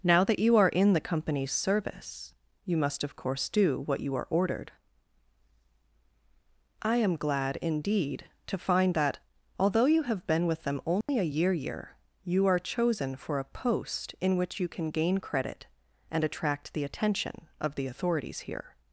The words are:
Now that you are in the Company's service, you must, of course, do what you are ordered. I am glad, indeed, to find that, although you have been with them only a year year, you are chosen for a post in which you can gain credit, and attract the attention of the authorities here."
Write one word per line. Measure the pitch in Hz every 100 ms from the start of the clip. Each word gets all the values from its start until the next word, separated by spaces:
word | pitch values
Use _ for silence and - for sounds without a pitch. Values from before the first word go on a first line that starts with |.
Now | 175 175
that | 196 220
you | 226 233
are | 190
in | - 202
the | 175
Company's | - 160 160 143 135
service, | - - 208 - - - - - _ _ _
you | -
must, | 165 143 -
of | 143
course, | - 131 135 -
do | 208 185 131
what | 147 139
you | 143
are | 131 -
ordered. | 170 180 127 - - _ _ _ _ _ _ _ _ _ _ _ _ _ _ _ _ _ _ _ _
I | 214 240
am | 208 165
glad, | 151 139 135 -
indeed, | 165 151 170 214 143 135 - _ -
to | 180
find | - 185 185
that, | 165 147 - _ _ _ -
although | 196 214
you | 262 320
have | 254 202
been | - 160 170
with | 160
them | - 143 -
only | 185 - 269
a | 170
year | 143 180
year, | 175 127 80 - - _ _
you | 180 185 190
are | 180
chosen | - - 240 220 135 135
for | - 143
a |
post | 135 - 247 160 127 - - -
in | 190 185
which | 180 -
you | 175
can | - 160
gain | 156 165 190
credit, | - 139 - - - _ _ _ _
and | 160
attract | 151 - 156 143 -
the | 156
attention | 139 - 214 196 - - 160 _
of | 151
the | 147 135
authorities | 127 180 160 - -
here." | - - - _ _